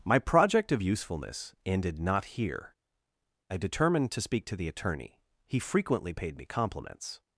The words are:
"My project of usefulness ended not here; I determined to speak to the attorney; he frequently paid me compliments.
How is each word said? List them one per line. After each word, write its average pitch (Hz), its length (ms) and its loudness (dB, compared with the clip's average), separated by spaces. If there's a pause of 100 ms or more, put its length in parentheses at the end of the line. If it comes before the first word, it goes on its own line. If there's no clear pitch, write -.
"My 113 140 4
project 190 540 4
of 113 120 2
usefulness 90 840 -2
ended 92 340 0
not 95 260 0
here; 76 480 -4 (760)
I 95 80 -6
determined 139 560 2
to 113 80 -4
speak 117 240 -2
to - 100 -6
the 87 140 -4
attorney; 76 520 -6 (240)
he 131 140 -2
frequently 117 540 0
paid 80 240 -6
me 69 80 -14
compliments. - 760 -6 (180)